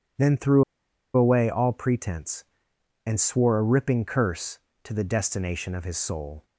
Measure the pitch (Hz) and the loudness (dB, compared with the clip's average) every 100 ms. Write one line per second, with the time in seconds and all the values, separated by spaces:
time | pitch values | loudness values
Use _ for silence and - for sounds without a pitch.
0 | _ - 143 143 135 139 135 _ _ _ | _ 2 2 4 4 4 4 _ _ _
1 | _ 127 123 123 113 107 123 120 131 123 | _ 2 4 4 2 0 -2 0 -2 -2
2 | - 82 - - _ _ _ _ _ _ | -2 -8 -8 -14 _ _ _ _ _ _
3 | - 110 - 127 120 107 110 135 135 120 | -6 -4 -2 2 2 2 2 2 2 -2
4 | 107 135 107 82 - - _ _ - 107 | -2 0 -2 -2 -12 -16 _ _ -10 -6
5 | 95 110 - 101 90 85 - 90 87 82 | -2 -2 -4 -4 -4 -6 -6 -8 -8 -8
6 | - 82 73 76 _ | -6 -8 -8 -14 _